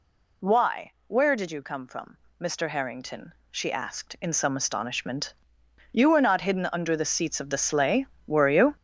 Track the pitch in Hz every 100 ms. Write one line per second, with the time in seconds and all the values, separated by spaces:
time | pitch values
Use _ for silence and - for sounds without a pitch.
0 | _ _ _ _ 190 233 196 - - _
1 | _ 220 294 262 180 151 131 139 127 -
2 | - - _ _ 175 - 160 151 131 123
3 | - - - _ _ - 165 127 131 -
4 | - - 180 156 147 135 - 101 120 -
5 | - 123 - _ _ _ _ _ - 220
6 | 285 311 240 185 175 185 175 175 170 156
7 | 151 - 160 - 139 139 - 151 139 233
8 | 269 _ - 151 139 151 269 294